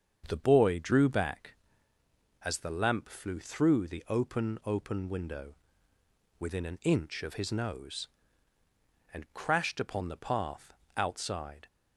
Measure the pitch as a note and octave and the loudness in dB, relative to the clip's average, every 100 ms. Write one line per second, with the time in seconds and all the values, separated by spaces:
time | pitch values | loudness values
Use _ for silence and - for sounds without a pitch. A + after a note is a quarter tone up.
0 | _ _ - E2 - C#3 G#2 F2 - C3 | _ _ -6 0 6 8 8 2 4 6
1 | C#3 A2+ D#2+ - - _ _ _ _ _ | 6 4 0 -4 -16 _ _ _ _ _
2 | _ _ _ _ F2+ - E2+ E2 A2 A2+ | _ _ _ _ -8 -6 -6 0 0 0
3 | - - G2+ F2+ - - D#3 C3+ F2 E2+ | -4 -10 -8 -8 -10 2 4 4 0 -8
4 | - A2+ B2 A#2+ A2+ A2 - G#2 - G2+ | -2 -2 0 -2 -2 -4 -2 -4 -2 -4
5 | F#2 F#2 E2+ D2 C#2 - _ _ _ _ | -2 -4 -6 -8 -12 -18 _ _ _ _
6 | _ _ _ _ E2+ F2+ E2+ F2+ E3 D3 | _ _ _ _ -6 -4 -6 -4 0 0
7 | - - D#2+ - G2 G#2 A#2 C2+ C#2 - | 0 -10 -8 -6 -4 -4 -4 -8 -10 -12
8 | - _ _ _ _ _ _ _ _ _ | -12 _ _ _ _ _ _ _ _ _
9 | _ D#2+ - - - D#3+ - - A#2 G2 | _ -16 -14 -8 0 2 2 -4 -4 -4
10 | F2 D#2 - A#2+ E2 C#2+ - - _ - | -4 -8 -2 -2 -2 -8 -18 -20 _ -2
11 | F#2+ - - F2+ D2+ D2 - _ _ | -2 -2 -6 -6 -6 -14 -20 _ _